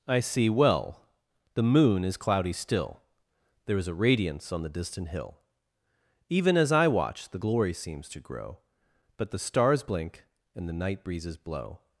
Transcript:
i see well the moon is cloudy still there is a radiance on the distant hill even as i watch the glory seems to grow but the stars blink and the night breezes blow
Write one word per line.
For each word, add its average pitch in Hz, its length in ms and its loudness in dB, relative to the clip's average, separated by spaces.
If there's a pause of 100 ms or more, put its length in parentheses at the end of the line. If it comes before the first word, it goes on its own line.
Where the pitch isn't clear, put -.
i 127 120 2
see 120 300 2
well 110 560 2 (480)
the 117 100 0
moon 117 400 6
is 92 140 -2
cloudy 95 360 0
still - 480 -4 (640)
there 104 120 -2
is 90 100 -4
a 87 60 -6
radiance 98 580 2
on 82 120 -4
the 80 60 -6
distant 85 400 -8
hill 80 300 -8 (920)
even 180 280 2
as 151 140 4
i 160 160 4
watch 85 420 0
the 95 100 -10
glory 107 360 0
seems 76 380 -10
to - 100 -14
grow 57 380 -12 (580)
but 107 140 -4
the 95 80 -6
stars 131 440 2
blink 85 440 -8 (300)
and 87 140 -8
the 82 40 -6
night 95 300 -4
breezes 85 340 -8
blow 71 440 -10 (200)